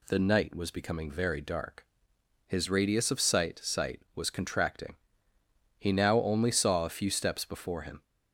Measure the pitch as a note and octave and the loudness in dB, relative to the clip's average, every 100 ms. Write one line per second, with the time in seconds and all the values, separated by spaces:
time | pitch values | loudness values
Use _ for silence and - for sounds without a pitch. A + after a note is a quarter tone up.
0 | - G2 F#2+ G#2+ D#2+ E2 E2+ - - D#2+ | 0 2 4 4 2 -6 -6 -8 -6 -6
1 | D#2 D2+ F2+ D2 C#2+ E2 - - _ _ | -6 -2 -2 -2 -4 -6 -6 -14 _ _
2 | _ _ _ _ _ F#2 F2+ G2 G2+ G#2+ | _ _ _ _ _ -2 2 2 4 2
3 | - C3 - F#2+ E2 - - - C#2+ - | 0 0 2 2 0 -4 -6 -2 -2 -6
4 | _ - - - F2+ - E2+ - - - | _ -6 -4 -4 -2 0 0 -2 -14 -14
5 | _ _ _ _ _ _ _ _ G2+ F#2+ | _ _ _ _ _ _ _ _ 0 4
6 | G2+ A2+ G2+ G#2+ A#2 - A2 F2+ E2 - | 6 4 4 2 2 2 2 2 -2 -4
7 | G2 - F#2+ - - - - E2+ C#2 C#2 | -4 0 -2 -4 -8 -8 -6 -6 -8 -14
8 | _ _ _ | _ _ _